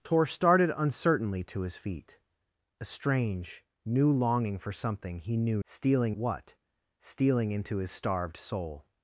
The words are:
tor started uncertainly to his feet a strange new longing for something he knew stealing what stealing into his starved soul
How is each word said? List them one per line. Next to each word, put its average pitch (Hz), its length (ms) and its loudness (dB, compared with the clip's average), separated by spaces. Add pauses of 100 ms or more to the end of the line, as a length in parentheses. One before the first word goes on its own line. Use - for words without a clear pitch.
tor 160 220 4
started 175 500 4
uncertainly 113 680 0
to - 160 -6
his 90 160 -4
feet - 420 -8 (600)
a 127 60 -12
strange 113 800 -2 (200)
new 131 260 4
longing 120 460 2
for 104 140 -8
something 98 480 -4
he 107 180 -2
knew 113 280 2
stealing 123 520 0
what 107 380 -6 (460)
stealing 123 500 0
into 104 280 -4
his 92 120 -2
starved 90 460 -4
soul 80 480 -8 (200)